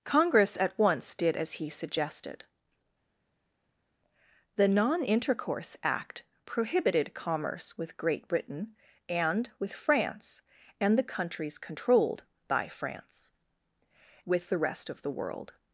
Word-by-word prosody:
Congress 280 - +6
at 190 0 0
once 205 -6 +4
did 170 -4 +1
as 160 0 -1
he 155 -2 -6
suggested. 150 - -3 2.1
The 200 -2 +6
Non 235 - +3
Intercourse 240 +2 0
Act - - -2 0.2
prohibited 230 - +1
commerce 160 -2 -4
with 165 0 -7
Great 165 - -1
Britain 175 +4 -4 0.3
and 175 +8 +1
with 195 0 -4
France 295 +11 0 0.4
and 210 +3 +4
the 265 - +4
countries 160 -4 -5
controlled 245 +10 +2 0.2
by - - +1
France. - - -7 0.9
With 180 -1 0
the 185 - +1
rest 155 - -1
of - - -10
the - - -3
world. - - -7
195 Hz, 120 wpm, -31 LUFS, 165-225 Hz, 2.1 s, Congress